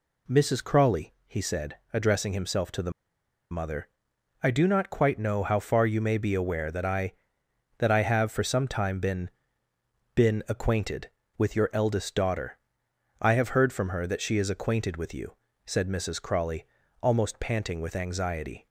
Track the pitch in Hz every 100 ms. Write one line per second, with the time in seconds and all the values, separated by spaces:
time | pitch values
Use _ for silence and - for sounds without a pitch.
0 | _ _ - 131 143 131 - 147 139 85
1 | 78 _ _ 107 - 85 76 - _ 117
2 | 110 101 104 95 90 101 85 - 87 -
3 | _ _ _ _ _ 85 80 73 - _
4 | _ _ _ _ 143 123 180 196 190 -
5 | 143 123 107 104 92 104 - 117 113 110
6 | 110 110 107 95 90 82 78 85 95 95
7 | 95 _ _ _ _ _ _ _ 117 107
8 | 107 113 110 - 104 127 135 - 98 95
9 | 95 92 87 _ _ _ _ _ _ _
10 | _ - 113 107 - 113 - 113 98 -
11 | - _ _ - 107 110 104 110 107 101
12 | - - 95 90 64 - _ _ _ _
13 | _ _ 110 117 120 131 131 - 95 92
14 | 87 98 - 107 98 95 - 113 101 85
15 | 80 67 53 _ _ _ - 110 95 92
16 | - 82 - 95 82 80 _ _ _ _
17 | 123 117 104 - - 113 101 85 82 92
18 | 90 90 90 82 76 57 _